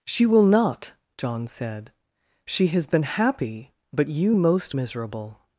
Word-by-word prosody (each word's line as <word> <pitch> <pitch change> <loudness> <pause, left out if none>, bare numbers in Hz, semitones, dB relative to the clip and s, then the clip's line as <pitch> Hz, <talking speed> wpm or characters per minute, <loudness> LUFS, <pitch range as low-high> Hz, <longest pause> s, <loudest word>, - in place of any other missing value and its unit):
"She 235 - +3
will 225 -2 +6
not," 210 +1 +2 0.2
John 120 -2 -5
said. 110 -3 -10 0.5
"She 185 - +2
has 175 -3 -1
been 160 +1 +2
happy, 140 - -3 0.2
but 150 - 0
you 175 +9 +1
most 175 -6 +2
miserable." 115 -4 -7
150 Hz, 140 wpm, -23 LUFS, 115-195 Hz, 0.5 s, will